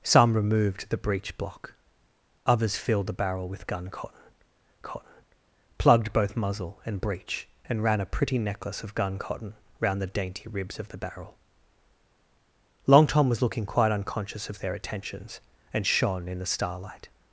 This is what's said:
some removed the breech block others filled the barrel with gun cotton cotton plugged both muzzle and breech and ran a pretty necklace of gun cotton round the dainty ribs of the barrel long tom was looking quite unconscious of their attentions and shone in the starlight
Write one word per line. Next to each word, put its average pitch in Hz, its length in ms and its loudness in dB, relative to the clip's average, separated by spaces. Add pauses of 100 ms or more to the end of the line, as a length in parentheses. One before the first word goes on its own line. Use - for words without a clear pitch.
some 120 300 6
removed 104 560 2
the 113 80 -2
breech - 400 -4
block - 380 -10 (720)
others 113 280 2
filled 104 300 0
the 95 80 -6
barrel 92 340 -4
with 92 200 -10
gun 90 220 -6
cotton - 440 -14 (480)
cotton - 440 -14 (540)
plugged 117 340 6
both 104 220 2
muzzle 101 500 -4
and 101 160 -4
breech - 480 -6 (160)
and 110 180 -2
ran 107 180 2
a 95 40 -2
pretty - 340 -2
necklace 101 440 -4
of 104 120 -10
gun 95 260 -2
cotton - 360 -6 (260)
round 98 200 0
the 98 60 0
dainty 92 420 -6
ribs 98 300 -6
of 107 100 -8
the - 100 -12
barrel - 400 -10 (1500)
long 147 200 10
tom 147 220 4
was 120 140 2
looking 110 240 0
quite 110 260 2
unconscious 101 560 -6
of 101 120 -8
their 92 120 -2
attentions - 680 -8 (320)
and 107 120 0
shone 92 400 0
in 90 120 -4
the 90 80 -6
starlight 92 640 -6 (220)